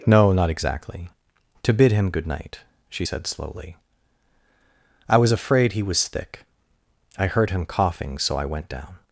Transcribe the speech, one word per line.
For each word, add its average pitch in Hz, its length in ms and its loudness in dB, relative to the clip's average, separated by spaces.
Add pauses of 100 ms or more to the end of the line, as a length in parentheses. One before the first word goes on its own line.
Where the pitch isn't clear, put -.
"No, 107 260 8
not 92 180 2
exactly 80 600 -6 (540)
to 120 100 2
bid 120 180 6
him 104 180 2
good 82 180 -4
night," - 340 -8 (280)
she - 160 -6
said - 240 -6
slowly. 82 500 -10 (1300)
"I 113 80 4
was 117 160 4
afraid 123 400 2
he 104 100 -4
was 95 260 -2
thick; - 380 -12 (720)
I 95 100 -2
heard 110 220 0
him 92 160 -2
coughing, 71 520 -2
so - 200 -4
I 71 80 -4
went 76 240 -6
down." 73 280 -14 (140)